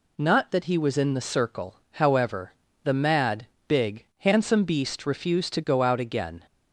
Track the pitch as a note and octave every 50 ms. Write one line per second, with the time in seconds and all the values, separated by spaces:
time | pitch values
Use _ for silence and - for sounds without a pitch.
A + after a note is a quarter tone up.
0 | _ _ _ - D3 D#3 G3 C4 B3 _ - F3+ - F3 F3+ E3 D3+ C#3+ B2+ D3
1 | C#3 C#3+ C3+ B2+ - - - C#3+ A#2+ A2+ _ - F2+ F#2 _ _ _ _ _ -
2 | D#3+ C#3+ C3+ C3 B2 A2+ A2 F#2+ F2+ - _ _ _ _ _ _ _ C#3+ C3+ C3+
3 | C#3+ D3+ D#3+ D3+ C3 A#2 G#2+ G#2+ A#2 _ _ _ _ _ D3+ C#3 A#2 G#2+ G#2 A2+
4 | _ _ _ _ - G3 G3 A3 G#3 - A3+ G#3+ G3 E3 E3 C#3+ C3 - - -
5 | - C#3+ C3+ - - F3 E3+ F3+ E3+ - - E3 D#3 - C#3 B2+ B2+ B2 B2 A#2+
6 | B2+ A2+ A#2+ A2+ F2+ E2 E2 E2+ - _ _ _ _ _